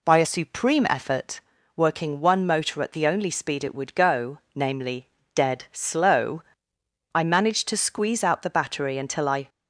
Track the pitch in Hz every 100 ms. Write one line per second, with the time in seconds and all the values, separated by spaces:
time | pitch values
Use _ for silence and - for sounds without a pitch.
0 | - 165 160 - 160 - 240 302 226 135
1 | - 131 - - _ _ _ - 160 -
2 | 156 143 165 190 180 160 156 151 135 165
3 | 151 190 196 - - 143 143 139 135 -
4 | 180 135 120 147 _ 139 135 135 127 127
5 | - _ _ - 135 127 - - - 160
6 | 190 139 117 160 _ _ _ _ _ _
7 | _ 165 165 180 220 220 - 214 - -
8 | 208 233 185 - - 170 143 - 139 135
9 | 135 - 143 139 139 _